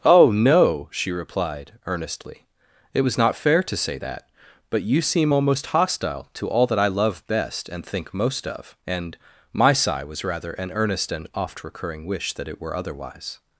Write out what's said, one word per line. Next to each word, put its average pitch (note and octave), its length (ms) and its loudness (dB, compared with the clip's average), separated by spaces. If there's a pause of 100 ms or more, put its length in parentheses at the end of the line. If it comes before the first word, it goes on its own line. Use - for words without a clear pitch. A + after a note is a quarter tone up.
"Oh, D#3 280 8
no," G#2+ 600 4
she - 200 -6
replied, E2+ 600 -6 (120)
earnestly; - 600 -8 (480)
"it C3+ 80 2
was C3 180 0
not A2+ 180 2
fair D#3+ 280 2
to - 120 -6
say C#2+ 220 -4
that. C2+ 320 -10 (420)
But G#2 140 0
you C3 180 2
seem D#3 320 2
almost C#3 360 2
hostile F#2 680 -2
to - 160 -6
all A#2+ 180 4
that G#2+ 120 2
I G2+ 80 4
love G2 400 0
best - 420 -4
and F2 160 -8
think - 280 -6
most A2+ 320 -2
of, - 300 -10 (100)
and F2 300 -4 (380)
my A#2+ 180 6
sigh E2 320 0
was D2+ 200 -10
rather E2+ 300 -4
an F#2 180 -6
earnest G2+ 400 -2
and D#2+ 220 -6
oft - 300 -6
recurring D#2+ 420 -8
wish F#2 280 -4
that - 140 -8
it - 120 -10
were D#2+ 160 -6
otherwise." C#2+ 640 -10 (200)